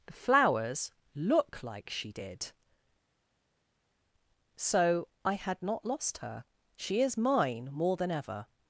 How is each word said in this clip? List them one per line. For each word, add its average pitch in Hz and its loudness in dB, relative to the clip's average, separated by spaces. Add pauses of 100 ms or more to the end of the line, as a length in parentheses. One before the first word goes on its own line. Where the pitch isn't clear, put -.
The - -16
flowers 143 2 (240)
look 190 0
like 107 -10
she - -8
did. 95 -10 (2000)
So 170 2 (160)
I 196 2
had 190 -4
not 202 -4
lost - -4
her, 113 -10 (320)
she 202 0
is 262 2
mine 151 2
more 170 0
than 180 -2
ever. 104 -4 (220)